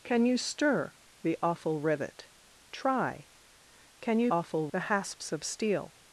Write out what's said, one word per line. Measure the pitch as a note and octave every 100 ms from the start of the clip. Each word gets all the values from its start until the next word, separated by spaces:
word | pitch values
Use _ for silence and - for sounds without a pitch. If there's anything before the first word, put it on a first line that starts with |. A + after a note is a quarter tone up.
can | - A#3+
you | A#3+
stir | B3+ - - D4 G#3+ - - - -
the | E3 -
awful | E3+ E3+ E3 D#3
rivet? | D#3 D3 C3 - - - - - -
Try! | - C4+ C4 D3+ - - - - - - - - -
can | - A3+
you | A#3+
awful | E3+ E3+ D#3+ D3+
the | F#3 E3
hasps | G3+ F#3 - -
of | D#3
steel? | - - A3 F3 D#3 - -